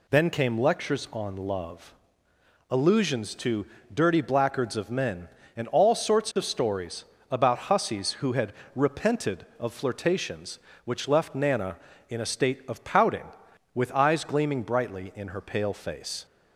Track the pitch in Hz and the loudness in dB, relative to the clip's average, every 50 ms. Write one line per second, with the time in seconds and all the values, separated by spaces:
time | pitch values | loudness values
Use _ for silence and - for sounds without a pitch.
0 | _ _ - 143 165 175 - - 135 123 117 113 123 151 180 - - - 147 127 | _ _ 4 4 4 4 2 0 0 0 2 2 2 2 2 0 -2 -4 -4 -4
1 | - - - 113 104 101 95 95 95 98 98 92 85 85 87 85 - - - _ | -4 -8 -8 -6 -6 -6 -6 -6 -4 -4 -4 -4 -4 -8 -12 -16 -20 -20 -20 _
2 | _ _ _ _ _ _ _ _ _ _ _ _ _ _ 127 131 139 170 208 226 | _ _ _ _ _ _ _ _ _ _ _ _ _ _ 0 4 4 6 4 4
3 | 208 151 139 117 107 - - - - 127 117 107 98 - - - - _ 104 135 | 4 2 -2 -4 -4 -8 -10 -4 -2 0 0 0 -2 -6 -14 -20 -20 _ 0 2
4 | 160 175 165 165 127 107 127 139 135 135 - 135 123 104 - 110 95 107 120 131 | 4 4 4 2 2 2 2 2 2 2 2 -2 -4 -2 -2 -6 -6 -4 -4 -2
5 | 135 120 92 87 87 82 - _ - - _ 113 117 - - 151 190 220 233 - | -2 -2 -4 -6 -12 -16 -20 _ -20 -14 _ -10 -8 0 4 6 6 6 4 2
6 | - - 214 220 214 - - 202 185 - - - 131 110 101 95 90 85 - - | 2 2 2 2 2 0 -4 -4 -4 -2 -2 0 0 0 0 -2 -6 -8 -10 -14
7 | - _ _ _ _ _ 135 117 135 123 123 - - - 196 202 - - 117 98 | -14 _ _ _ _ _ 0 4 4 4 4 0 0 0 0 0 2 -4 -6 -4
8 | 95 - - - 143 131 120 135 113 101 - - - - _ - 143 139 - - | -4 -6 -6 -2 -4 -2 0 0 -2 -2 -6 -18 -20 -12 _ 0 0 0 0 0
9 | - 214 240 220 - 123 95 - - - _ - 117 117 - - - 127 113 - | 0 0 0 0 -2 -4 -4 -4 -12 -20 _ -8 -8 -8 -6 -2 -4 -4 -4 0
10 | - 170 180 - - - 90 78 82 - - - _ - - - _ 120 123 - | 0 0 0 0 -4 -8 -10 -12 -12 -16 -16 -16 _ -20 -20 -14 _ -8 -6 -6
11 | - 135 143 160 160 - - 135 143 147 135 113 95 92 85 - - - - - | 0 2 2 2 2 0 -4 -2 0 0 0 0 -2 -4 -8 -10 -18 -20 -20 -20
12 | _ _ 120 113 113 - - - 139 131 135 135 - - 117 - _ - - 185 | _ _ -6 -6 -4 -6 -2 0 0 0 0 -4 -8 -12 -12 -10 _ 2 4 4
13 | 226 196 - - - - - - - _ _ _ _ _ _ 120 123 - - 135 | 4 4 0 -4 -10 -14 -20 -20 -20 _ _ _ _ _ _ -2 -2 0 2 4
14 | 139 151 165 151 - - 139 147 151 147 143 131 107 101 117 123 123 101 95 92 | 4 4 4 0 -2 -2 0 0 0 0 -2 -4 -2 0 0 0 0 -2 -8 -10
15 | 92 95 - 104 101 95 98 101 - - - 107 104 104 95 - - - 78 65 | -12 -10 -10 -10 -10 -8 -8 -10 -10 -4 -2 -2 -2 -2 -4 -6 -8 -10 -10 -8
16 | - - - - - _ _ _ _ _ _ | -10 -10 -10 -10 -12 _ _ _ _ _ _